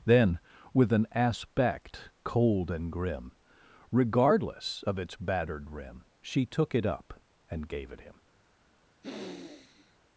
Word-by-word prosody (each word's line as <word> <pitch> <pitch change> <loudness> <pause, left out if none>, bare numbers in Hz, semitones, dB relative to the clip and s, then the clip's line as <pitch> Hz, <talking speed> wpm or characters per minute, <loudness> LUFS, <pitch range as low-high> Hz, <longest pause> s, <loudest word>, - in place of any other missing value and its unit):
Then, 115 -7 +7 0.3
with 130 -4 +6
an 110 0 +4
aspect 120 -3 -1
cold 110 -7 +2
and 85 -1 -5
grim, 80 -7 -6 0.6
Regardless 125 - +3
of 100 -2 -2
its 90 -1 -7
battered 80 -6 -4
rim, 65 -4 -14 0.2
She 135 - -1
took 155 +4 -1
it - - +2
up - - -5 0.3
and 80 -2 -8
gave 70 -5 -9
it - - -16
him. - - -22
95 Hz, 120 wpm, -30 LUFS, 80-120 Hz, 0.6 s, Then